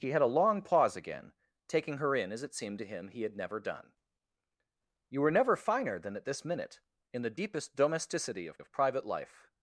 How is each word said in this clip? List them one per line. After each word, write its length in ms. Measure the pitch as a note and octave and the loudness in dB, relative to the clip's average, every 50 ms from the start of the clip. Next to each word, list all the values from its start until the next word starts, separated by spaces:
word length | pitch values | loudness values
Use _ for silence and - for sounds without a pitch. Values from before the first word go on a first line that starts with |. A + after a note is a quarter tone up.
He 80 | - C3 | -2 0
had 140 | C#3+ D#3 C#3 | 4 4 4
a 140 | A#2 B2 | 6 6
long 260 | D#3 F#3+ A3 G#3+ G3+ G3 | 6 6 6 4 2 0
pause 340 | - F3+ D#3+ C3 G#2+ - | 4 6 6 6 6 2
again, 360 | F#2 E2 F2 D2+ C2 - - _ _ _ _ _ _ _ | -4 -8 -8 -10 -10 -10 -16 _ _ _ _ _ _ _
taking 320 | - - D#3+ - D#3+ C#3+ C3+ | -2 -2 -2 0 -2 -6 -2
her 160 | D3+ C#3 C#3 | 0 0 2
in 160 | B2+ G2 F#2 | 0 0 -2
as 100 | G#2+ A#2 | -4 -8
it 140 | C#3 - - | -8 -8 -8
seemed 240 | - A#2+ G2+ G#2 G2+ | -8 -8 -6 -6 -8
to 80 | A2 | -8
him 220 | G2 G#2+ F2 F2+ G2 | -8 -8 -10 -10 -10
he 120 | F2+ A#2+ | -6 -4
had 140 | A2 G#2+ G#2 | -4 -4 -4
never 240 | G2+ F#2+ - G#2+ A2 | -6 -6 -6 -6 -6
done. 340 | G2+ G2 D#2+ C2 - _ _ _ _ _ _ _ _ _ _ _ _ _ _ _ _ _ _ _ _ _ _ _ _ _ | -4 -6 -6 -6 -12 _ _ _ _ _ _ _ _ _ _ _ _ _ _ _ _ _ _ _ _ _ _ _ _ _
"You 100 | B2+ C#3 | -2 2
were 80 | C#3+ D3+ | 2 4
never 260 | D#3+ G3+ C4 C4 G3 | 6 4 4 4 2
finer 440 | - - - G#3+ C4+ B3+ C3 G2+ F2 | 2 2 0 0 0 0 -2 -4 -4
than 160 | - G2+ G2+ | -6 -6 -8
at 100 | G2+ - | -6 -6
this 180 | C3+ - - - | -6 -6 -6 -4
minute, 360 | D3+ E3+ C3 D2+ - - - _ _ _ _ _ _ - | -4 -4 -4 -6 -8 -12 -20 _ _ _ _ _ _ -8
in 80 | B2 | -4
the 160 | A#2+ A2+ A2 | -4 -4 -4
deepest 400 | - G3+ G#3+ - D3+ - - _ | -4 -6 -4 -4 -8 -8 -8 _
domesticity 720 | - C#3+ D3+ D#3+ D#3+ - - - D#3+ - - D#3 F#2+ E2+ | 4 4 4 4 -2 -4 -4 -4 -4 -4 -4 -6 -6 -8
of 160 | D#2 - | -10 -12
of 160 | - - _ | -14 -20 _
private 320 | _ - C#3 C3+ B2+ C3+ - | _ 2 2 2 2 0 -2
life. 460 | G#2+ F#2 D#2 C#2+ - - - - _ _ _ | -4 -4 -4 -6 -10 -16 -20 -20 _ _ _